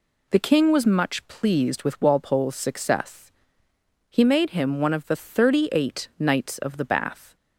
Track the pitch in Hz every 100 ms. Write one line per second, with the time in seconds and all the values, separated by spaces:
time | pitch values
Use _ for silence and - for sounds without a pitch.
0 | _ _ _ 190 - 302 311 311 226 190
1 | 175 - _ - 220 160 127 - 147 -
2 | 151 143 - 135 131 - 143 - - 95
3 | - - _ _ _ _ _ _ _ _
4 | _ - 240 294 339 180 135 139 151 160
5 | - 156 - - 247 294 302 160 135 -
6 | - _ 151 135 - - 139 139 139 76
7 | - - - _ _